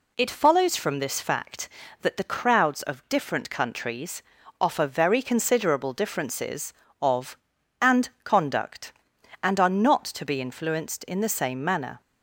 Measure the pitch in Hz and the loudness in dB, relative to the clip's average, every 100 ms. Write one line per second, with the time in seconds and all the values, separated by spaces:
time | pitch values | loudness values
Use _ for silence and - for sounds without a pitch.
0 | _ - 247 - 285 349 370 - 156 143 | _ -4 -4 4 6 6 4 0 -2 -2
1 | 139 - - 135 - - - - - - | -4 -4 -2 -4 -4 -14 -14 -14 -20 -4
2 | 165 - - - 240 226 160 139 - 135 | -4 -4 -6 -2 4 4 4 0 -8 -10
3 | _ 277 - 156 - - 123 - 123 117 | _ -2 -2 -6 -6 -4 -4 -2 -8 -6
4 | 151 - _ _ - _ 175 - 147 135 | -10 -12 _ _ -20 _ -2 2 0 2
5 | 165 240 - 240 - 247 196 139 135 123 | 4 2 2 0 2 2 2 0 -2 -4
6 | 208 - 143 - 120 143 - _ _ _ | -4 -4 -6 -6 -6 -8 -10 _ _ _
7 | 143 127 127 - _ _ _ _ 254 254 | 0 0 -4 -18 _ _ _ _ 4 4
8 | 247 _ - 202 147 120 - - - _ | 2 _ 2 2 2 -2 -4 -12 -18 _
9 | _ _ _ - 190 196 180 196 240 294 | _ _ _ -4 0 4 4 4 4 2
10 | - - 143 135 127 - 160 160 - - | 0 -10 -4 -4 -4 -6 -4 -4 -4 -10
11 | - 185 214 - 131 127 156 185 123 127 | -6 -4 -2 -2 -4 -2 -2 -2 -4 -12
12 | _ _ | _ _